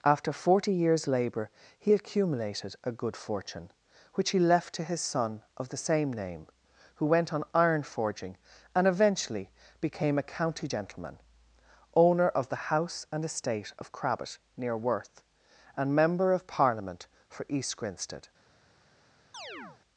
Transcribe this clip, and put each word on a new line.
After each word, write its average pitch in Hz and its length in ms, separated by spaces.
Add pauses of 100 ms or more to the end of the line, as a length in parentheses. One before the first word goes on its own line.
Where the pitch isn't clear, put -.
After 147 300
forty 196 400
years' 165 340
labour, 120 440 (260)
he 208 160
accumulated 139 800 (120)
a 127 60
good 113 260
fortune, 90 520 (440)
which 190 160
he 196 100
left 175 360
to 165 100
his 165 160
son 110 420 (140)
of 127 120
the - 80
same 151 360
name, 90 340 (480)
who 156 100
went 165 280
on 151 100 (100)
iron 165 300
forging, 104 540 (360)
and 185 140
eventually 185 640 (300)
became 151 360
a - 120
county 165 400
gentleman, 101 520 (760)
owner 175 340
of 135 200
the - 200
house 160 420
and 156 140
estate 113 520
of - 140
Crabbett - 460 (200)
near 120 180
Worth, 110 480 (540)
and 139 180
Member 175 380
of 175 120
Parliament 107 640 (220)
for - 180
East 139 300
Grinstead. 90 500 (1700)